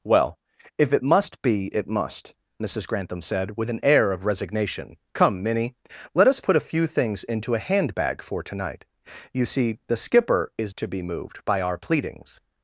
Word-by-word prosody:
"Well, - - +3 0.4
if 145 -2 +4
it - - +4
must 165 +9 +3
be 105 -7 +2
it - - -3
must," - - -4 0.2
Missus - - -4
Grantham 90 -4 -4
said, 95 +4 -3
with 115 +2 -3
an 115 - -3
air 140 -8 +6
of 95 0 -5
resignation. 105 0 -2 0.2
"Come, 95 -2 +3
Minnie, 115 +2 -1 0.4
let 190 +4 +8
us 270 +1 +5
put 190 - +2
a - - +2
few 165 0 +1
things 110 -9 -1
into 115 +1 -3
a 115 - +1
handbag 195 +1 0
for - - -5
tonight. 95 -7 -7 0.5
You 125 -1 0
see 120 -4 0
the 120 - 0
skipper 240 - +3
is 110 -3 -4
to - - -5
be 95 0 -5
moved 90 -1 -8
by 100 -2 +1
our 90 -1 -2
pleadings." 160 -4 -3
110 Hz, 185 wpm, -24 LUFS, 95-140 Hz, 0.5 s, let